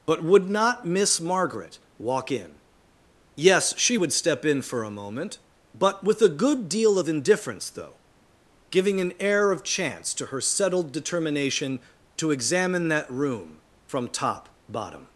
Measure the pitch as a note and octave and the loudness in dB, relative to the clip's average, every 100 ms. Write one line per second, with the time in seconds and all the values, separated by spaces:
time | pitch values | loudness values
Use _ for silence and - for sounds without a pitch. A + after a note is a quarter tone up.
0 | - D#3+ E3 G3 F#3 G#3 A3+ A#3+ E3+ F#3 | -2 -2 6 4 4 0 0 0 -2 0
1 | G3+ - E3 F#3 E3 A2+ D#2+ - _ _ | 2 0 0 0 -2 -4 -14 -20 _ _
2 | G#2+ C3 B2+ B2 E2 D2 _ _ _ _ | -4 -4 -2 -6 -6 -20 _ _ _ _
3 | _ _ _ - E3+ F3 - - - A#3+ | _ _ _ 2 4 6 2 0 0 2
4 | E3 - E3+ D3 D#3 C#3 - B2 A2 G#2 | 0 0 0 0 0 0 -2 -6 -6 -8
5 | G2+ A2+ D3+ - _ _ _ A#2 F#3+ F#3+ | -10 -8 -10 -12 _ _ _ 0 0 2
6 | F#3 G#3+ G#3+ D3 B3+ C#4 F3 G3+ A3 F#3+ | 0 4 4 4 2 2 -2 2 4 4
7 | D#3 D#3 C3+ G#3 - F#2 - - D2 - | 2 0 2 2 2 -10 -12 -12 -14 -18
8 | _ _ _ _ _ _ _ F#3 F#3+ F#3+ | _ _ _ _ _ _ _ 0 2 0
9 | F3+ - G3 G3+ G3+ F3 - - D#3+ F2 | -2 -2 0 2 2 0 -4 -4 -4 -6
10 | - - C3+ C3+ - - G3 F3+ D#3+ D3+ | -8 -8 -6 -4 -2 0 2 0 -2 -6
11 | - F3 D#3+ D3 C#3 - C#3 C3 - _ | -4 -2 -2 0 0 -2 -4 -6 -10 _
12 | _ - D#3+ C#3 A#2 F3+ F#3 F3+ E3+ D3+ | _ -4 -2 0 0 0 2 0 0 0
13 | C#3+ B2+ C#3+ A2+ D#2+ D#2 _ _ - C#3 | -2 -2 -2 -2 -8 -20 _ _ -6 -6
14 | A#2+ - B2+ G2 - _ - A2 F#2+ D2 | -4 -2 -2 -4 -12 _ -10 -8 -8 -12
15 | C2 | -20